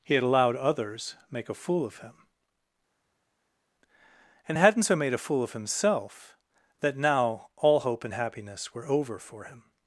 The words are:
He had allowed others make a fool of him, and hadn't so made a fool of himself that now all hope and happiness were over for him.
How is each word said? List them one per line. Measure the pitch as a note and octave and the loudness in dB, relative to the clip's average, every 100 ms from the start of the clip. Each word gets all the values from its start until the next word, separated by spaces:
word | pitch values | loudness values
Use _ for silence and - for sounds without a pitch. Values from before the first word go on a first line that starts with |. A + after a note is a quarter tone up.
He | - | 2
had | C#3 | 2
allowed | B2 C3 B2 | 4 4 2
others | B2+ C3+ D3 G#2+ A2 - - _ | 2 0 0 -6 -8 -14 -16 _
make | A#2+ A2+ | -12 -10
a | |
fool | G#2 - F3 | -10 -2 -2
of | A#2+ - | -2 -8
him, | A2+ _ _ _ _ _ _ _ _ _ _ _ _ _ _ _ _ _ _ _ - _ _ _ - | -20 _ _ _ _ _ _ _ _ _ _ _ _ _ _ _ _ _ _ _ -20 _ _ _ -6
and | D#3+ | 6
hadn't | G3 A3 | 6 6
so | G#3 E3+ | 2 2
made | C#3+ | 2
a | B2 | -2
fool | - C#3 | 0 -2
of | A#2 | -2
himself | A2+ G#2+ - G#3 E3 G2+ - - _ _ _ _ _ | -6 -6 0 0 0 -6 -18 -20 _ _ _ _ _
that | D3 C3+ | -4 0
now | D3 C#3 A#2+ A2+ - - | 2 2 2 -2 -12 2
all | D3+ D3 | 4 4
hope | B2+ A#2 | 2 -4
and | A#2+ | -6
happiness | G#2+ A#2 A#2 G2+ G2 - | -6 -6 -8 -14 -14 -12
were | A#2+ A#2+ | -12 -2
over | C#3+ C3 G2+ | -2 -2 -10
for | - G#2+ | -12 -16
him. | G2 A#2+ _ _ | -18 -20 _ _